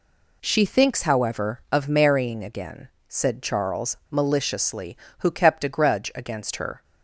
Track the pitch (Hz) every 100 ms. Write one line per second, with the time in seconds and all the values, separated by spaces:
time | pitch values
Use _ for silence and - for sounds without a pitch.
0 | _ _ _ _ - - 202 - 269 -
1 | 165 135 117 113 104 120 - 147 139 151
2 | 147 139 123 113 101 104 87 80 - _
3 | _ - 135 120 - 110 95 92 120 -
4 | _ 147 143 143 - 98 - 107 87 -
5 | - - 175 - 170 - 139 147 151 104
6 | - - 120 110 101 - - - _ _